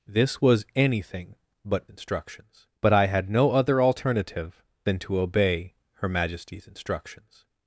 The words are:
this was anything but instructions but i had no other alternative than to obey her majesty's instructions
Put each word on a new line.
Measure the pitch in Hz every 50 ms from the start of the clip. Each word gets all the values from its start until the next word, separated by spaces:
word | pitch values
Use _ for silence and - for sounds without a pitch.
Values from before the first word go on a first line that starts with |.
| _
this | - 101 110 123 131 - -
was | 139 127 120 104 - _ _
anything | 135 139 139 123 107 92 - - 90 90 95 104 _ _ _ _ _ _
but | 104 101 92 - -
instructions | - - - - 98 82 - - - - - _ _ _ _ _ _ _
but | - 107
i | 104 101 101
had | 95 98 95 95 95
no | 104 117 135 139
other | 117 135 127 135 135 131
alternative | 127 131 127 - - 135 120 110 92 - - 87 80 90 _ _ _ _ _ _ _
than | 104 95 90
to | - - 98 95
obey | 92 90 90 107 101 92 87 82 87 95 _ _ _ _ _
her | _ - 95
majesty's | 92 87 85 85 85 85 - - 87 85 -
instructions | - 92 - - - 95 82 _ - - - _ _ _ _ _ _ _ _ _